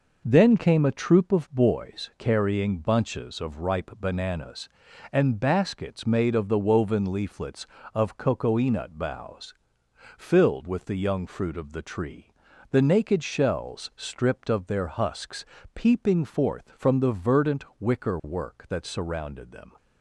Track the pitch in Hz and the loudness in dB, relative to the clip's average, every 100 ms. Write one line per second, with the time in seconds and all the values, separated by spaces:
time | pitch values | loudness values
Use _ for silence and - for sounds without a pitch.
0 | _ _ 123 135 233 220 175 160 143 - | _ _ 4 6 8 6 4 4 2 -2
1 | - 175 185 185 - 127 120 69 - - | 4 4 6 -2 -2 2 2 2 -6 -16
2 | - _ - 110 101 101 101 92 80 113 | -16 _ 0 2 2 0 -2 -2 0 0
3 | 107 - 62 - 82 76 87 92 90 - | 0 -8 -12 -8 -8 -4 -2 -2 -4 -8
4 | 95 92 92 87 65 - - _ _ - | -4 -2 -4 -6 -8 -16 -18 _ _ -20
5 | - 139 139 107 127 180 190 - - - | -4 0 2 2 0 0 0 -6 -14 -6
6 | 113 113 120 113 101 107 101 110 104 107 | 0 2 2 0 0 0 4 2 4 0
7 | 98 98 101 - 69 - - - - 110 | 0 -2 -4 -6 -10 -10 -20 -20 -8 -2
8 | 110 - - 123 120 113 131 104 62 78 | -2 -2 -2 0 0 2 2 0 -4 -8
9 | 80 64 - - - _ _ _ _ _ | -8 -8 -14 -16 -20 _ _ _ _ _
10 | - - - 175 143 69 80 92 - 95 | -20 -20 2 4 4 2 -6 -6 -4 -2
11 | 98 95 87 - 92 80 73 78 - - | -2 -2 -6 -6 -6 -4 -8 -12 -10 -8
12 | 76 - _ _ _ - - 135 139 202 | -8 -10 _ _ _ -20 0 2 4 2
13 | - 196 - - 131 76 62 - - - | 2 -2 -2 0 0 0 -8 -14 -18 -14
14 | - - 123 123 - 110 90 101 87 - | -14 -2 -2 0 -2 -2 -2 -4 -4 -2
15 | 101 - - - - - - - 226 240 | -4 -4 -14 -16 -18 -20 -20 -2 2 2
16 | 208 175 151 - 123 62 - _ 135 131 | 2 0 0 0 -2 -2 -14 _ 2 2
17 | 131 104 92 139 147 139 - _ 104 123 | 2 0 2 2 2 -4 -8 _ -2 -2
18 | - 87 76 87 67 _ - 90 - - | -2 -6 -6 -6 -8 _ -8 -8 -6 -8
19 | 82 82 73 67 60 50 50 _ _ _ | -6 -6 -8 -12 -16 -20 -20 _ _ _